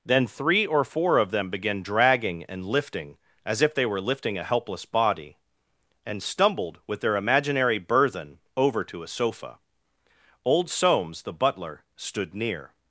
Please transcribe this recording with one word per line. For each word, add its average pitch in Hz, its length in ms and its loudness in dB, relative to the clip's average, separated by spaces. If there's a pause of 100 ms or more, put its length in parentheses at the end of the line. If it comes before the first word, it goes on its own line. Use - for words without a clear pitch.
Then 127 220 4
three 175 380 0
or 151 180 2
four 160 340 2
of 104 140 4
them 101 180 0
began 98 340 -2
dragging 107 640 2
and 92 200 -10
lifting, 95 520 -4 (280)
as 110 160 -2
if 151 140 2
they 131 100 2
were 101 160 -2
lifting 107 360 -4
a 85 60 -6
helpless 104 420 -4
body, 98 520 -2 (680)
and 104 180 -8
stumbled 156 640 0
with 104 140 -4
their 107 160 2
imaginary 127 640 2
burthen 92 600 0 (180)
over 127 260 2
to 85 200 -10
a 80 40 -12
sofa. 107 520 -6 (840)
Old 170 260 2
Soames, 104 520 0
the 98 120 -10
butler, 85 500 -2 (120)
stood 92 380 -8
near. 98 380 -6 (180)